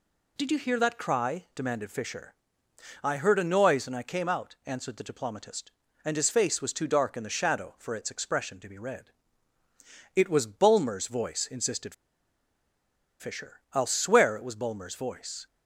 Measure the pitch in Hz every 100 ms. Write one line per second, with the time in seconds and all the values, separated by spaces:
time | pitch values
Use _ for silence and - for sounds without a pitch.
0 | _ _ _ - 277 302 247 240 233 -
1 | - 131 120 170 - - 131 117 104 -
2 | 117 - - _ _ _ _ _ - -
3 | 139 143 175 196 170 190 196 135 127 127
4 | - 180 175 170 107 - - 127 - 113
5 | - - 127 104 - - - _ _ _
6 | 156 156 147 240 180 - 131 - 151 147
7 | 127 123 107 - 175 127 90 _ - 110
8 | - - - 147 - 92 101 98 120 123
9 | - _ _ _ _ _ _ _ - -
10 | - - 190 151 113 101 202 220 127 98
11 | - 120 98 78 - 131 - 113 101 -
12 | _ _ _ _ _ _ _ _ _ _
13 | _ _ 120 - - - _ 139 123 -
14 | - 233 139 104 123 110 120 104 90 -
15 | 127 87 - - - _